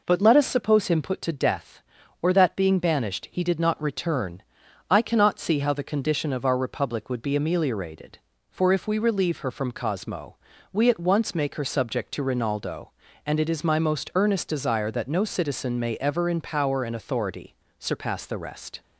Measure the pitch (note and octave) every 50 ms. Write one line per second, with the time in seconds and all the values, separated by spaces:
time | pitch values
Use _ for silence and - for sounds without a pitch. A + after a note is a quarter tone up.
0 | _ - F3+ E3+ G3 G#3+ A#3+ D4 C4+ - - A#3+ - - G#3+ G#3+ - - E3+ D#3+
1 | - - - - - - D#3 C3+ - B2 F#2+ F2 - - - - _ _ _ _
2 | - _ _ _ - F3+ F3+ F3+ F#3 F3+ _ - F#3+ F#3+ F#3+ F3+ - E3+ D#3+ C#3
3 | A#2+ G2+ F#2+ - - - _ F3 E3+ E3+ E3+ D3 E3 E3 D#3+ - D3+ D3 - -
4 | - E3+ D#3 C3 G#2 F2 F2 F#2+ _ _ _ _ _ - - - _ _ F3+ G#3+
5 | A#3 - A#3 A3+ G#3 G#3 - - - - D#3+ C#3+ C#3 D3 C#3+ C#3+ C3+ - D3+ C#3+
6 | B2+ D#3 D3+ - - D3 C3+ B2 A#2+ C3 B2+ B2+ C3 A#2+ - - C#3+ B2 A#2+ A2
7 | _ - B2+ A#2 - C#3 C#3 C#3+ D3 D#3+ F3 F3 D#3+ C3+ A2+ G2+ F2+ D#2+ D#2+ -
8 | - - - _ _ _ _ _ _ _ _ - F#3 F3+ F#3+ F#3+ - - G#3+ G#3+
9 | G#3+ A#3 G#3+ G3 F#3 F3 D#3+ - - C3 - - C3+ B2+ A#2+ - B2+ A2+ G2+ F#2
10 | - A#2 F#2+ D#2 C#2+ - - _ _ _ - - - _ - G3 A#3 B3 - -
11 | E3+ F3+ F#3+ A3 A3 - - E3 D3 D3 - - C#3+ - - D3 B2+ A#2 - B2
12 | G#2+ _ - - C3+ C3+ B2+ B2 A#2 G#2+ G#2 G#2 G2 F#2 E2 D2+ - - _ _
13 | _ - - _ _ - D3+ D3+ D#3 D3+ E3 D3+ - E3 D#3 D#3+ D#3+ D#3 D#3 D3
14 | - - _ F#3 G3+ G#3 G3+ F#3 - - D#3+ C#3 B2+ C3+ A2+ A2 G#2+ G#2+ G#2+ B2
15 | G#2+ A#2+ D3+ F3+ A3 G#3+ - - E3 D3 C3 - - B2+ A#2+ A#2+ A#2+ A#2 A2+ -
16 | - D3 C#3 E3+ F3 F3 F3 E3 - - - D3+ C#3+ C3+ C3+ C3+ B2 A#2 A#2 A2+
17 | - - C#3 A#2+ G#2+ F#2+ F2 F2+ - - _ _ _ _ _ _ - - D#3 -
18 | - A#2+ G2+ F#2+ - - A#2 F#2+ E2+ D2+ - - - - - - _ _ _